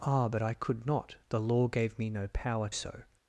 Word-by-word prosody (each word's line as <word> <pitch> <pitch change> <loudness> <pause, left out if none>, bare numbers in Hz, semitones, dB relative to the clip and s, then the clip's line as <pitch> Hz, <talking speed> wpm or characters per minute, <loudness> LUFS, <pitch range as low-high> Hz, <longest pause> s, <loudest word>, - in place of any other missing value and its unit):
"Ah, 135 -4 +4
but 110 -1 0
I 110 +1 0
could 120 -1 -2
not, 150 -1 0
the 115 - +1
law 120 +2 +4
gave 115 -2 0
me 110 -1 -1
no 100 -2 -3
power 110 0 -2
so. 105 - -5
115 Hz, 220 wpm, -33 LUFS, 110-125 Hz, -, Ah